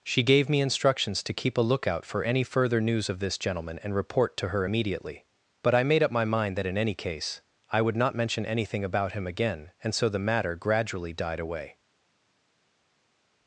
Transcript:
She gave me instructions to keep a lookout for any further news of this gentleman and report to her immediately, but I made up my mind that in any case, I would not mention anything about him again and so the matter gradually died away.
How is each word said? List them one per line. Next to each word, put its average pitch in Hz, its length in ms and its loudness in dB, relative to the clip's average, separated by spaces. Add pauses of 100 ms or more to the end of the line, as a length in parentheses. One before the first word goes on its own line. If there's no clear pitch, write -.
She - 200 0
gave 135 260 6
me 147 120 2
instructions 131 600 0
to - 100 -6
keep - 240 -2
a 117 100 4
lookout 104 380 0
for - 180 -2
any 123 200 0
further 120 380 2
news 110 280 0
of 92 100 -4
this 95 180 -2
gentleman 82 460 -4
and 101 120 -4
report 101 420 2
to 95 120 -2
her 95 160 0
immediately, 92 640 -2 (360)
but 120 140 4
I 123 80 6
made 156 200 4
up 143 80 2
my 117 140 2
mind 107 320 0
that 95 100 0
in 92 100 -2
any 107 180 0
case, - 460 -8 (300)
I 110 120 2
would 110 160 2
not 123 180 0
mention 113 300 -2
anything 110 400 -2
about 98 280 -2
him 98 140 -6
again 87 440 -4 (120)
and 113 120 -2
so 117 140 0
the 98 100 -2
matter 101 360 0
gradually 98 580 -2
died 82 260 -4
away. 80 380 -8 (1700)